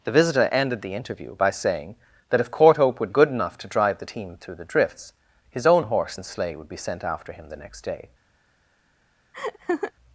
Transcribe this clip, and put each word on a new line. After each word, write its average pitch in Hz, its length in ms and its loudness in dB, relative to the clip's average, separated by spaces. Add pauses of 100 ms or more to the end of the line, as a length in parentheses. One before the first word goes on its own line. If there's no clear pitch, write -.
The 110 80 -4
visitor 139 400 4
ended 127 300 0
the 95 140 -8
interview 95 400 -10
by 95 160 2
saying 87 440 -4 (360)
that 156 100 4
if - 80 -4
Courthope 151 500 6
would 101 120 -4
good 139 220 4
enough 110 300 -4
to 98 100 -16
drive 104 300 2
the 87 60 -10
team 90 340 -12
through 90 180 -14
the 87 100 -14
drifts - 480 -2 (380)
his 127 160 -2
own 170 180 6
horse 107 320 -2
and 92 80 -14
sleigh 87 300 -6
would 76 140 -14
be 90 80 -12
sent 90 280 -8
after 80 260 -6
him 80 180 -16
the 76 80 -12
next - 260 -18
day. 87 260 -10 (2000)